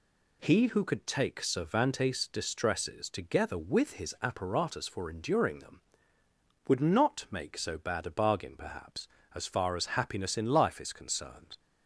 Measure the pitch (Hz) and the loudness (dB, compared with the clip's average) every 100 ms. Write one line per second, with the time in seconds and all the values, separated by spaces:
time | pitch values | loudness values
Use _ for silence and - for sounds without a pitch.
0 | _ _ _ _ - 180 240 208 190 113 | _ _ _ _ 4 6 6 2 0 -4
1 | - - 110 - - 95 82 110 131 131 | -4 -2 -2 -2 -4 -4 0 2 2 2
2 | 131 127 - 107 - - 113 92 - - | 0 0 -4 -4 -6 0 2 2 -4 -8
3 | - - 87 175 220 90 80 170 294 - | -10 -10 0 0 0 -4 2 2 2 -4
4 | 87 - 120 - 92 120 170 - - - | -8 -4 -6 -4 -2 -2 -2 -6 -8 -6
5 | 85 82 82 214 147 73 - - _ _ | -6 -6 -2 0 0 -2 -14 -20 _ _
6 | _ _ _ _ _ _ - 131 151 202 | _ _ _ _ _ _ 2 4 6 6
7 | 302 - - 90 76 - - 80 - 87 | 4 2 -8 -8 -6 -6 -6 -4 -2 -4
8 | 85 95 107 101 69 71 73 69 - - | -2 2 4 2 -2 -12 -12 -12 -12 -14
9 | - _ _ 90 - 101 90 87 - - | -14 _ _ -10 -2 0 0 0 -2 -2
10 | 123 101 95 - 110 151 101 - - - | -2 -4 -2 -2 4 6 4 0 -12 -12
11 | - - - - - - _ _ | -6 -6 -6 -16 -20 -20 _ _